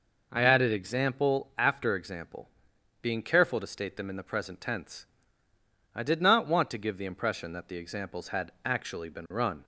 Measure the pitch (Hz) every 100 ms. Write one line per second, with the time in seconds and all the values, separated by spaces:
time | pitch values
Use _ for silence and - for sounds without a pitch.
0 | _ _ _ 117 127 131 123 104 90 123
1 | 135 127 143 135 - - 127 - 117 95
2 | 82 87 80 - - _ _ _ _ _
3 | 120 113 - 170 170 113 - - 98 -
4 | 98 95 - 110 92 90 - 110 - -
5 | - _ _ _ _ _ _ _ _ 110
6 | 120 160 185 226 147 170 147 110 107 95
7 | 98 90 113 98 85 87 87 87 85 107
8 | 95 90 - 98 87 _ 131 123 - 90
9 | 82 85 82 107 117 76